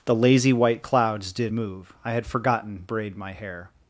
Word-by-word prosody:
The 120 - +2
lazy 125 +3 +5
white 120 -2 +2
clouds 110 -7 0
did 110 +2 -4
move. 100 -4 -7
I 115 - -4
had 120 -1 -3
forgotten 115 -7 -2
braid 105 -3 -6
my 95 -1 -11
hair. 95 -1 -13
110 Hz, 185 wpm, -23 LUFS, 95-120 Hz, -, lazy